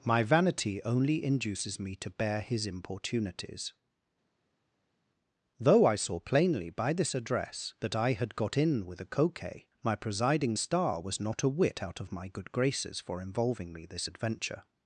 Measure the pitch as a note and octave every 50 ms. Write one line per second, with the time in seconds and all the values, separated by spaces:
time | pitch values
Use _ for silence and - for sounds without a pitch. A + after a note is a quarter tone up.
0 | - A#2+ A#2 A#2 A2+ A2 D3+ E3 F3+ F3+ - - - G#2+ G2 G2 - A2+ A#2+ B2+
1 | C3 C#3+ D#3 D#3+ - C#3 C#3 C3 - G#2+ G2 - - G#2 G2 - G2+ F#2+ F#2+ -
2 | - G2 - - A2+ G#2+ G#2 G#2+ G#2 - A#2+ A2 G#2+ G2+ F2+ F2+ - - F#2+ G2
3 | - - - A#2+ G#2+ F#2+ - - - - - - - - - _ _ _ _ _
4 | _ _ _ _ _ _ _ _ _ _ _ _ _ _ _ _ _ _ _ _
5 | _ _ _ _ _ _ _ _ _ _ _ _ A2+ C3 F#3 A#3+ G3 B2 G#2+ G2+
6 | - - F#2 E2+ _ - B2+ C#3 F3 F#3+ D#3 G#2 E2 E2+ E2+ - A2 C3 D#3+ F3+
7 | D#3+ - - C3 A#2 - B2+ G#2 E2+ - - - - - - _ - G#2+ - A2
8 | A2+ B2+ C3 - A#2+ G#2+ - - A2 G2+ - C#3 D3+ E3 D3+ A2+ F2+ F2 F2+ -
9 | F#2+ _ - - D3 F3 F3+ - F#2 F2 - - _ _ _ _ - A#2 G#2+ -
10 | - A2+ G2+ F#2+ A#2 C3 D3+ D#3 C#3 A#2+ A2 G#2 - - E3 F3 F3+ C#3 F2 E2+
11 | E2+ F#2+ - - G2+ A2 A2 - - C3+ C3+ D#3+ F#3 - - - G2+ F2 - -
12 | G2+ - F#2+ F2 F#2 F#2+ - G#2 F#2 - - B2 B2+ C#3 C3 - - - - -
13 | - - F2+ F2+ F#2 F#2+ G2 A#2+ A#2 B2 A#2+ - F2+ E2+ E2+ E2 E2 E2+ F2+ F2
14 | - F2 F2 - - A2+ A2+ A2 - - G#2+ G#2 - _ _ _ _